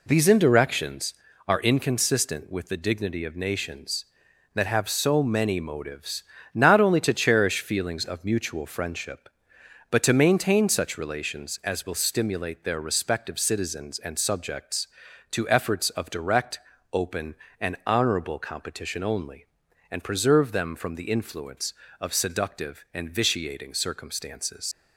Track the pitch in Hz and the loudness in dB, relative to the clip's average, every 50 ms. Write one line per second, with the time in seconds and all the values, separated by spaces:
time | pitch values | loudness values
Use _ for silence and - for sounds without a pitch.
0 | _ - 139 160 151 180 220 220 180 135 120 117 127 - - - 78 69 69 67 | _ 4 4 6 8 8 8 8 8 8 8 8 8 6 0 -4 -4 -6 -6 -6
1 | - - - _ _ - _ _ _ - 95 - - 113 131 131 - 143 127 117 | -8 -8 -8 _ _ -20 _ _ _ 0 2 4 6 4 4 4 2 -2 0 0
2 | - - 143 120 - - - - - - 92 90 82 - 95 85 87 104 113 101 | 0 0 2 0 0 -2 -4 -8 -8 -6 -6 -6 -4 -6 -8 -4 -2 -2 -2 -2
3 | 104 95 82 87 82 80 78 90 90 98 101 95 - - 73 69 - - - - | -2 -6 -4 -6 -8 -8 -6 -4 -4 -2 -2 -4 -6 -8 -12 -14 -10 -8 -8 -8
4 | - _ _ _ _ _ _ _ _ _ _ 107 101 98 113 110 98 - - - | -8 _ _ _ _ _ _ _ _ _ _ -2 -2 0 0 -2 0 -2 -4 0
5 | - 143 147 151 143 123 110 110 110 107 95 90 80 76 76 73 71 71 71 71 | 0 2 2 2 2 2 2 2 2 0 0 -2 -4 -6 -8 -8 -8 -10 -12 -12
6 | - - - - _ _ - - - - _ 113 131 156 196 214 214 196 180 160 | -12 -10 -10 -10 _ _ -20 -20 -20 -10 _ 4 6 8 8 8 6 4 4 2
7 | - - - - - 131 117 110 104 95 - - - - 104 98 90 90 85 80 | 2 2 0 2 4 4 6 6 6 4 2 -2 -4 -2 -2 -2 -2 -4 -6 -6
8 | - - 92 87 - 101 113 113 - - - 80 73 - - - 87 87 82 - | -6 -8 -8 -6 -2 0 0 0 -2 -4 -8 -8 -10 -8 -6 -6 -6 -6 -6 -8
9 | - - 67 _ _ - _ _ _ _ _ - - - - - - _ - 117 | -10 -12 -14 _ _ -20 _ _ _ _ _ -20 -20 -20 -20 -20 -6 _ 0 2
10 | - - 127 131 143 170 190 180 - 196 196 214 214 190 - - 87 - - - | 4 4 6 6 6 6 6 4 2 2 4 4 4 2 2 0 0 -2 -4 -8
11 | 78 73 76 76 73 - - 73 71 71 - - - 95 92 87 - 90 85 - | -6 -6 -6 -6 -6 -8 -8 -10 -10 -10 -12 -6 -6 -6 -6 -4 -6 -6 -4 -2
12 | - - - 120 113 107 95 87 87 85 82 _ _ 92 85 78 78 78 - - | -2 0 0 0 0 0 -2 -4 -4 -6 -8 _ _ -4 -4 -4 -4 -4 -4 -4
13 | - - 117 110 - - 82 - - - 110 101 95 80 82 76 73 73 71 - | 0 0 -2 -2 -2 -10 -6 -4 -2 0 0 0 -2 -4 -6 -10 -10 -12 -12 -10
14 | - 87 78 - - - 104 87 85 - 76 76 _ _ - - - _ _ - | -10 -8 -6 -4 -2 -2 -2 -4 -4 -8 -10 -10 _ _ -8 -8 -8 _ _ -20
15 | - - - - _ _ - - 110 - 110 127 - - 107 92 - - - - | -20 -20 -20 -20 _ _ -6 -6 0 2 2 2 4 2 -2 0 -2 -4 -4 -4
16 | 87 - - 87 82 90 107 123 120 - - - _ - _ _ _ _ - 95 | -8 -6 -6 -6 0 2 2 2 2 0 -16 -16 _ -20 _ _ _ _ -2 -2
17 | 90 87 - 85 78 78 76 _ - - - _ - 90 87 - _ - 110 120 | -2 -2 -6 -8 -8 -8 -12 _ -20 -20 -10 _ -4 -4 -4 -4 _ 2 2 4
18 | 127 127 101 90 82 - 78 76 - - 80 76 _ 85 - - - - - 90 | 4 4 2 0 -2 -4 -8 -8 -8 -10 -12 -10 _ -12 -12 -10 -10 -8 -6 -4
19 | 92 104 110 98 80 69 67 71 _ _ _ _ _ _ _ _ _ _ 92 90 | -2 -2 -2 -2 -4 -8 -14 -18 _ _ _ _ _ _ _ _ _ _ -10 -8
20 | - - 101 92 101 131 147 151 147 120 101 98 87 82 82 - - 90 82 80 | -6 -4 -4 0 4 6 6 6 4 2 -2 -4 -2 -4 -6 -6 -8 -8 -8 -8
21 | 90 - 110 113 101 - - 82 71 69 64 _ - - - _ - - - _ | -4 -2 -2 -2 -2 -4 -10 -12 -12 -12 -10 _ -8 -10 -10 _ -20 -20 -12 _
22 | 95 90 - - - 95 87 101 101 95 - - 82 73 71 - - _ - 90 | -8 -4 -2 -2 -2 -2 0 -2 -2 -2 -4 -10 -10 -10 -10 -14 -20 _ -8 -8
23 | 82 82 82 117 113 - - 90 82 73 71 67 69 67 67 - - 92 82 - | -8 -4 -2 0 0 0 0 -2 -6 -8 -10 -10 -14 -8 -6 -4 -4 -4 -6 -8
24 | - 73 - - - 71 71 69 - - - - - - - _ _ _ _ | -10 -10 -10 -8 -8 -10 -12 -8 -8 -8 -8 -8 -10 -10 -10 _ _ _ _